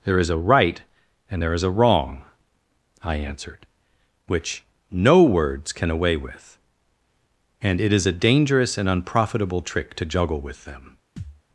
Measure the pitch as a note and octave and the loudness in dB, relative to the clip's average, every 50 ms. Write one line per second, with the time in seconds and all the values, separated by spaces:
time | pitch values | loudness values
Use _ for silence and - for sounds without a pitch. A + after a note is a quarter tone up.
0 | _ G2+ F#2+ F#2 F2 E2 E2+ D#2+ E2+ G2 C3 C3+ G#2 F2 E2+ - - _ _ _ | _ 0 0 2 2 0 -2 -2 2 4 4 4 4 2 -2 -6 -18 _ _ _
1 | _ _ _ _ _ _ G2+ E2+ E2 E2 E2+ F2 F2+ F#2 F#2 G#2+ A#2+ A#2+ G2+ E2 | _ _ _ _ _ _ -6 -4 -2 -2 0 0 0 -2 2 2 4 4 4 2
2 | C#2 C2 C2 C#2 - - _ _ _ _ _ _ _ _ _ _ _ _ _ _ | 0 -2 -10 -14 -18 -20 _ _ _ _ _ _ _ _ _ _ _ _ _ _
3 | - F2 D#2 D2+ D2 C#2+ C#2+ - - - - _ - _ _ _ _ _ _ _ | -8 -6 -6 -4 -6 -8 -10 -12 -14 -18 -18 _ -20 _ _ _ _ _ _ _
4 | _ _ _ _ _ - F#2 E2 - - - - _ _ _ _ _ _ F2+ F2+ | _ _ _ _ _ -4 -4 -4 -4 -6 -12 -12 _ _ _ _ _ _ -4 2
5 | F#2+ B2 E3 F#3 F3 C#3 F#2+ E2+ D#2 C#2 C2+ C#2+ D2 - - - - E2+ D#2+ E2 | 4 6 6 6 6 6 4 2 0 0 -4 -8 -10 -12 -6 -4 -2 -2 0 0
6 | F2+ F2 E2 D2+ C2+ - - - - - - _ _ _ _ _ _ _ _ _ | 0 0 0 -2 -4 -10 -16 -18 -20 -20 -20 _ _ _ _ _ _ _ _ _
7 | _ _ _ _ _ _ _ _ _ _ _ _ - G2+ F#2 F2+ G#2 G#2 G#2 G2+ | _ _ _ _ _ _ _ _ _ _ _ _ -2 -2 0 0 2 2 2 4
8 | F2 F#2+ F2 F2 A2+ A2+ B2 D3 D3+ C#3 C#3 C3 B2 - - - G2 F#2+ F#2 F2+ | 2 0 0 2 2 4 4 4 2 2 2 0 0 0 -2 -2 -2 0 0 -2
9 | F2 - - A#2 A2 - - G#2 G#2 F#2 F2+ F2+ E2+ - - F2 - - - - | -4 -2 0 0 0 0 -2 -4 -4 -2 -4 -6 -6 -4 -6 -6 -6 -6 -8 -8
10 | F2+ D#2+ D#2+ F2+ F2 E2 D#2+ C#2+ C#2 C2+ C2+ - - D2 C#2 C#2 C#2 - _ _ | -6 -2 0 -2 0 0 -2 -6 -8 -10 -14 -16 -16 -18 -18 -18 -20 -20 _ _
11 | _ _ _ - - - - _ _ _ | _ _ _ -14 -14 -14 -16 _ _ _